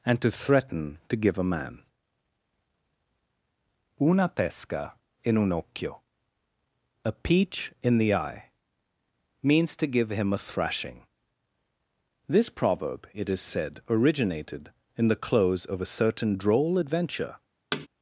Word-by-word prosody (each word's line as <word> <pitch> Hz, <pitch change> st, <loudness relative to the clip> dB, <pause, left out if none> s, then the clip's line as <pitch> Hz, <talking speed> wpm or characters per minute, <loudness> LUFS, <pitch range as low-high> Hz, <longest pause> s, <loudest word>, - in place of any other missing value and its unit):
And 120 Hz, 0 st, +2 dB
to 120 Hz, -, +3 dB
threaten 90 Hz, -, +1 dB
to -, -, +1 dB
give 105 Hz, -4 st, +2 dB
a 95 Hz, -, 0 dB
man 70 Hz, -10 st, -4 dB, 2.2 s
Una 180 Hz, +5 st, +5 dB
pesca -, -, -3 dB, 0.3 s
in 115 Hz, -1 st, +3 dB
un 100 Hz, -3 st, +3 dB
occhio. 80 Hz, -2 st, -6 dB, 1.1 s
A -, -, +1 dB
peach 180 Hz, +2 st, +1 dB
in 120 Hz, -2 st, +4 dB
the 110 Hz, -2 st, +4 dB
eye, 95 Hz, -, -4 dB, 1.0 s
means 155 Hz, +4 st, +4 dB
to 155 Hz, -, -1 dB
give 120 Hz, -4 st, +1 dB
him 100 Hz, -1 st, -1 dB
a 100 Hz, -, -1 dB
thrashing. 60 Hz, -1 st, -4 dB, 1.2 s
This -, -, +4 dB
proverb, -, -, -2 dB
it -, -, -6 dB
is 95 Hz, -1 st, 0 dB
said, -, -, -2 dB
originated 115 Hz, -, +1 dB, 0.3 s
in 115 Hz, -, +3 dB
the 110 Hz, -, +4 dB
close 90 Hz, -2 st, +2 dB
of 95 Hz, -1 st, -6 dB
a 90 Hz, -, -3 dB
certain 110 Hz, -2 st, +1 dB
droll 140 Hz, -, +3 dB
adventure. 165 Hz, -2 st, -2 dB
110 Hz, 125 wpm, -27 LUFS, 95-140 Hz, 2.2 s, Una